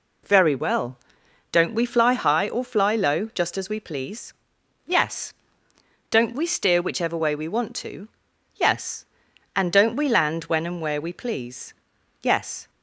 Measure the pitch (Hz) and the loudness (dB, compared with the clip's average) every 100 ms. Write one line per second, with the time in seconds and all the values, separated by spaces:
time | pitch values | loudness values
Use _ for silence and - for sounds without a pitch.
0 | _ _ - 202 170 131 160 226 123 - | _ _ 2 4 4 2 -2 -2 -4 -10
1 | _ _ _ _ _ 175 165 202 240 240 | _ _ _ _ _ 2 2 0 0 2
2 | 233 247 156 156 208 233 247 208 202 226 | 2 2 2 2 0 -4 -2 0 2 2
3 | 156 156 220 - 170 190 180 214 - 143 | 0 0 -4 -4 -4 -4 -6 -8 -6 -8
4 | 135 220 - _ _ _ _ _ - 359 | -6 -10 -16 _ _ _ _ _ -2 0
5 | 110 - - _ _ _ _ _ _ _ | 0 -6 -14 _ _ _ _ _ _ _
6 | _ 220 233 233 330 - 196 175 175 - | _ 2 2 -2 -4 0 2 4 2 -2
7 | 170 165 156 147 156 214 233 - 117 127 | -2 0 0 0 -2 -4 -4 -8 -10 -10
8 | 214 _ _ _ _ _ 311 - - - | -14 _ _ _ _ _ 2 2 -4 -14
9 | _ _ _ _ _ - 180 196 220 247 | _ _ _ _ _ -2 2 4 4 2
10 | 294 202 151 165 - 160 170 175 156 147 | 2 2 2 -4 -2 -2 -2 -4 -2 -2
11 | 160 180 247 170 120 - - _ _ _ | -4 -8 -6 -6 -8 -12 -18 _ _ _
12 | _ _ 254 151 - - - _ | _ _ 0 0 0 -16 -16 _